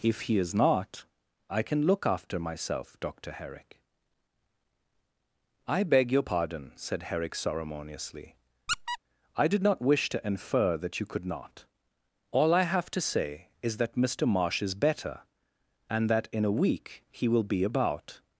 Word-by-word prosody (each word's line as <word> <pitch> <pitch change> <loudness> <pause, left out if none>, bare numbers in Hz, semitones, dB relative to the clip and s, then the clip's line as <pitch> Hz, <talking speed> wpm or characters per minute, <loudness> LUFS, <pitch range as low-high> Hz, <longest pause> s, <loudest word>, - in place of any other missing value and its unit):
If 115 -1 +1
he 110 -3 +2
is 90 -2 -1
not, - - +3 0.4
I 110 - 0
can 150 +5 0
look 195 +3 +3
after 90 -1 -1
myself 80 -1 -5
Doctor - - -8
Herrick." - - -13 1.8
"I 185 +7 +2
beg 130 -9 +5
your 140 +1 +5
pardon," 85 - -3
said - - -5
Herrick 85 -1 -3
ceremoniously, 75 -3 -6 1.0
"I - - +4
did 205 -1 +1
not 200 -10 +4
wish 145 +2 +4
to - - -3
infer 100 -3 +1
that - - -5
you - - -3
could - - -6
not. - - -8 0.7
All 160 +2 +5
I 185 +1 +6
have 180 0 0
to 185 - -1
say 75 - -1
is 115 -2 -2
that 115 -1 -1
Mister 125 0 +2
Marsh 90 -1 +2
is 95 -2 -1
better, 150 +10 0 0.7
and 110 0 +1
that 110 0 +2
in 110 -1 +1
a 105 - +2
week - - 0
he 120 - -1
will 115 -1 +4
be 95 -2 0
about." 115 - -1
110 Hz, 155 wpm, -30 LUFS, 90-140 Hz, 1.8 s, I